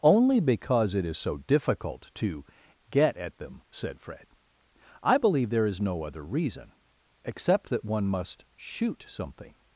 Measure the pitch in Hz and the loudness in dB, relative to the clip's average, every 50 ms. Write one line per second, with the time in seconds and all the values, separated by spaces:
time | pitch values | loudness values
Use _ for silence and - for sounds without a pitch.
0 | - 151 190 226 247 262 269 233 165 135 117 - - - 131 117 110 98 92 101 | 8 8 6 8 6 6 4 4 4 4 2 2 2 0 2 2 2 2 2 0
1 | 87 82 78 - - 92 76 76 - - 139 151 - - 104 - - 82 62 - | 0 -2 -4 -4 -4 -4 -6 -6 0 2 2 2 4 0 -2 -2 -4 -8 -8 -10
2 | - - _ - 120 98 82 73 - _ _ _ _ _ _ _ _ _ - 139 | -14 -20 _ -4 -2 -2 -2 -4 -10 _ _ _ _ _ _ _ _ _ 2 2
3 | 151 143 - 87 90 82 _ _ 76 69 65 - _ _ - - - 80 69 - | 2 2 0 -4 -10 -10 _ _ -14 -14 -14 -18 _ _ -12 -8 -8 -8 -8 -10
4 | - - 73 - - _ _ _ _ _ _ _ _ _ _ _ _ - - - | -14 -16 -16 -16 -18 _ _ _ _ _ _ _ _ _ _ _ _ -20 -20 -4
5 | - 139 240 - - 214 170 139 123 104 117 113 110 107 95 90 101 98 90 82 | 0 0 2 4 2 2 2 2 0 0 2 2 2 2 0 0 -2 -2 -2 -4
6 | 78 76 69 80 73 78 107 156 175 123 - 131 120 - _ _ _ _ _ _ | -6 -8 -10 -12 -10 -6 -4 -2 -2 -4 -6 -8 -18 -18 _ _ _ _ _ _
7 | _ _ _ _ _ 123 - - - - 185 208 - - 127 113 - 104 107 107 | _ _ _ _ _ -12 -10 -6 0 0 0 0 0 -4 -4 -4 -2 -2 -2 -2
8 | 101 98 98 92 92 - - _ _ _ _ _ - - - - 233 233 - _ | 0 0 -2 -2 -4 -8 -12 _ _ _ _ _ -18 -16 -6 -4 -4 -4 -4 _
9 | - - - - 90 78 - - - 113 - _ _ _ _ | -14 -16 -10 -10 -10 -10 -10 -18 -20 -20 -20 _ _ _ _